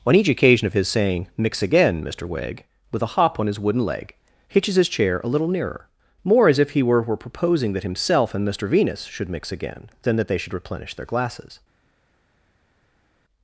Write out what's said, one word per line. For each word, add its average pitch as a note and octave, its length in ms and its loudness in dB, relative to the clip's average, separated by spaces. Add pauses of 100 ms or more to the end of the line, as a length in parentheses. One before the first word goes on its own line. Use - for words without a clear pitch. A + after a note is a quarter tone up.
On C3 120 4
each G3 140 4
occasion B2 360 4
of F#2 80 -2
his G2 160 0
saying F#2 380 0 (100)
'mix A2 240 -2
again', G#2 420 2
Mister C#2+ 220 -8
Wegg, D2 400 -8 (260)
with A2 120 -2
a A2 100 -6
hop E3+ 260 2
on A2 60 -2
his G#2 140 -4
wooden G#2+ 260 0
leg, C2+ 300 -6 (320)
hitches G3 280 0
his F#3 140 4
chair F#2 320 0
a - 60 -6
little D3+ 200 0
nearer; F3 420 -6 (340)
more G#3+ 260 6
as C3+ 80 4
if C#3+ 140 2
he C#3+ 100 2
were A#2+ 220 4
were A2+ 120 -2
proposing C3+ 580 -2
that F#2+ 100 -4
himself A2+ 500 0
and G2 100 -2
Mister G2+ 220 -4
Venus A#2+ 380 0
should - 260 -10
mix E2 220 -8
again, D2+ 400 -10 (100)
than A#2 140 0
that A2 120 0
they F#2+ 120 0
should F#2+ 160 -8
replenish - 400 -10
their - 100 -12
glasses. - 540 -6 (1800)